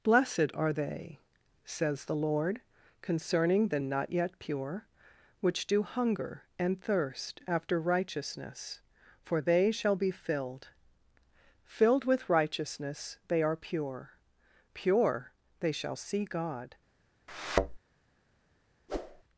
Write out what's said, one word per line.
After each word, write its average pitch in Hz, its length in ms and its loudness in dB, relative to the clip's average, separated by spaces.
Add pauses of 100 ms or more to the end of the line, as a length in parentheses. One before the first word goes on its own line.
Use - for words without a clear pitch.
'Blessed 220 520 4
are 156 180 0
they,' 147 460 -6 (440)
says 151 420 -4
the 156 100 -2
Lord, 151 460 0 (400)
concerning 175 680 2
the 147 120 0
not 139 320 -2
yet 175 280 -2
pure, 147 480 -6 (540)
'which - 260 0
do 208 160 2
hunger 208 600 -2 (140)
and 185 240 0
thirst 160 680 -2
after 170 320 0
righteousness, 165 1000 -4 (420)
for 160 180 0
they 175 300 6
shall 214 240 0
be 190 160 0
filled.' 135 580 -6 (960)
Filled 247 420 4
with 262 240 2
righteousness, 156 880 -2 (100)
they 165 160 2
are 156 120 2
pure; 139 580 -6 (600)
pure, 180 580 2 (280)
they 165 120 0
shall 143 240 -4
see 202 300 -4
God. 156 500 -6 (2500)